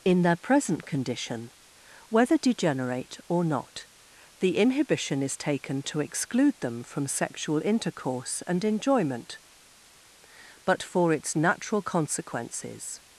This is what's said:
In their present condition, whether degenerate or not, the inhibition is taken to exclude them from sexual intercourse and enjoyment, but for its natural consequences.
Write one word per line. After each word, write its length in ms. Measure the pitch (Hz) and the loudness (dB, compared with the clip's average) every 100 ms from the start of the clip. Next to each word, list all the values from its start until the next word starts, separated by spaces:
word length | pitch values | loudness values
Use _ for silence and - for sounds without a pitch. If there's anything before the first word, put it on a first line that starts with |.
In 200 | 196 180 | 4 4
their 120 | 175 | 4
present 500 | 170 - 277 - 143 | 2 4 2 4 -4
condition, 680 | - 139 127 117 - 117 117 - - - - - - | -2 -4 -2 -6 -6 -8 -8 -18 -20 -20 -20 -20 0
whether 260 | 220 247 | 2 4
degenerate 840 | 330 262 - 170 131 127 127 - - - | 4 2 2 0 0 -2 -4 -6 -16 -2
or 140 | 175 | 0
not, 420 | 165 135 - - - - - - - - | 2 0 -4 -16 -18 -20 -20 -20 -20 -2
the 180 | 185 - | 0 4
inhibition 640 | 254 262 311 151 - 139 | 4 4 0 0 0 -2
is 160 | 135 - | -2 -4
taken 460 | - 143 - 135 | -2 -4 -2 -6
to 160 | - 151 | -4 -4
exclude 560 | 143 - - 240 285 - | -4 -6 -2 4 4 2
them 240 | 127 117 | -6 -6
from 220 | 127 - | -6 -4
sexual 560 | 139 - - - - 151 | -4 -2 -4 -4 -2 0
intercourse 800 | 190 220 170 - 135 127 - - - | 2 0 -2 -4 -6 -4 -6 -8 -2
and 160 | 180 | 0
enjoyment, 720 | 214 214 269 269 156 120 - - - - - - - - - - - - - - | 0 0 2 2 2 -2 -8 -16 -18 -20 -20 -20 -20 -20 -20 -20 -20 -20 -20 -6
but 180 | - 170 | 0 0
for 300 | - 185 170 | 0 2 4
its 240 | 151 - 160 | 2 0 2
natural 460 | 170 - - 214 | 2 0 -2 -4
consequences. 1200 | - 180 147 - - 127 117 - 123 113 - - - | 0 0 0 -4 -6 -8 -8 -10 -10 -12 -14 -14 -18